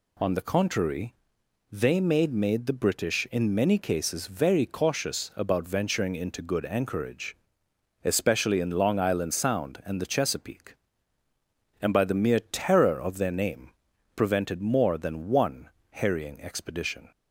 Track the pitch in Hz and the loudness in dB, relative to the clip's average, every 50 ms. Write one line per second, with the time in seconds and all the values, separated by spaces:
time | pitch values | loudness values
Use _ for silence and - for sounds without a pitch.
0 | _ _ _ - 101 95 92 87 - - - 170 190 180 - 110 87 78 69 71 | _ _ _ -2 0 0 0 0 -2 0 2 2 2 2 0 0 0 0 -2 -4
1 | 104 123 _ _ _ _ _ _ _ _ _ _ _ _ 107 101 113 127 165 190 | -6 -8 _ _ _ _ _ _ _ _ _ _ _ _ -4 2 2 4 4 4
2 | 190 175 156 151 165 156 127 104 104 101 107 117 120 127 135 127 - 101 90 - | 2 4 4 4 2 2 2 0 2 2 0 0 0 -4 -4 2 2 2 2 2
3 | 87 85 - - - - - 120 117 107 98 101 127 180 208 202 - - 90 80 | -4 -2 -2 -4 -4 -2 0 0 2 2 2 2 4 4 2 0 0 -2 -2 0
4 | 76 - - 82 85 - 95 92 147 175 196 160 120 - - - 151 160 143 - | 0 -4 -6 -6 -10 -10 -4 0 2 2 4 2 0 -2 0 0 0 0 0 0
5 | - 76 - - - - - - 101 95 92 87 82 85 95 98 104 98 - - | -6 -6 -6 -6 -8 -8 -6 -6 0 0 0 0 0 -2 -2 -2 0 -2 -2 -2
6 | 98 92 92 80 90 92 - - 85 85 92 82 71 69 92 117 131 127 - 82 | 0 -2 -2 -4 -4 -6 -6 -8 -4 -2 -2 -2 -2 -2 -2 -2 -2 -2 -4 -6
7 | 67 62 62 - - - - _ _ _ _ _ _ _ _ _ _ _ _ _ | -6 -6 -10 -12 -12 -14 -14 _ _ _ _ _ _ _ _ _ _ _ _ _
8 | _ 90 - - - 120 110 - - 110 101 92 87 90 87 87 98 104 104 98 | _ 0 0 2 2 2 2 2 2 0 0 0 0 0 0 2 2 2 2 2
9 | 92 92 92 87 87 82 - - - 135 117 90 73 67 65 - - 98 98 92 | 2 2 0 0 -2 -2 -4 -2 0 0 -2 -2 -4 -8 -12 -14 -8 -6 -4 -4
10 | 92 - - - 139 - - 80 _ - - _ _ - - _ _ _ _ _ | -4 -2 -2 -2 0 0 -2 -6 _ -12 -16 _ _ -20 -20 _ _ _ _ _
11 | _ _ _ _ _ _ _ _ _ _ _ _ _ _ _ _ 104 104 98 98 | _ _ _ _ _ _ _ _ _ _ _ _ _ _ _ _ -2 2 2 2
12 | 98 92 95 98 104 117 117 110 - _ - - - - 190 185 139 95 78 65 | 2 2 2 2 2 2 2 2 0 _ -10 -6 0 4 6 6 6 4 2 0
13 | 65 95 92 95 98 92 90 92 101 95 67 62 64 - _ _ _ _ _ _ | -4 -6 -2 -2 -2 -2 0 -2 -2 -2 -4 -8 -16 -20 _ _ _ _ _ _
14 | _ _ _ - 113 98 101 101 98 - 98 87 98 107 123 135 123 98 82 80 | _ _ _ 0 2 2 2 0 0 -2 -4 -4 -2 0 2 4 4 4 2 0
15 | 80 82 80 80 80 92 120 139 120 80 65 64 73 - _ _ _ _ - - | -4 -6 -6 -6 -4 0 2 2 2 2 -2 -10 -20 -20 _ _ _ _ -6 -2
16 | 123 104 90 80 76 73 71 - - 87 - - - - 80 85 80 - - - | 0 0 0 0 -4 -8 -12 -12 -14 -10 -10 -10 -10 -8 -8 -6 -6 -6 -8 -8
17 | - - _ _ _ _ | -14 -20 _ _ _ _